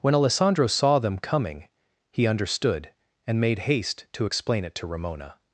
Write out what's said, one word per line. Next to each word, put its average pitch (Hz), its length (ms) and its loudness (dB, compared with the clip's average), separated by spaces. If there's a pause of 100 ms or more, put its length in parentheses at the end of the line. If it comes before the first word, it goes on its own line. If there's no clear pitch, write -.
When 139 140 4
Alessandro 147 500 4
saw 139 320 4
them 101 220 0
coming, 85 480 -4 (440)
he 123 140 2
understood, 110 640 0 (380)
and 113 120 0
made 113 300 0
haste - 440 -4
to 113 120 -4
explain 104 400 -2
it 82 120 -10
to - 120 -8
Ramona. 82 480 -8 (180)